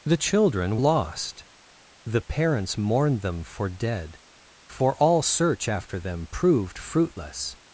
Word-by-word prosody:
The 165 +2 +3
children 135 - +2
lost. 150 +6 0 0.6
The 115 0 -1
parents 145 - -1
mourned 120 +4 +1
them 85 -4 -5
for 100 +4 -6
dead, 95 -4 -5 0.5
for 130 +1 0
all 160 +3 +5
search 155 -4 +2
after 100 -2 -4
them 85 -2 -8
proved 130 - +1
fruitless. 165 +1 -3
115 Hz, 125 wpm, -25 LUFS, 95-155 Hz, 0.6 s, all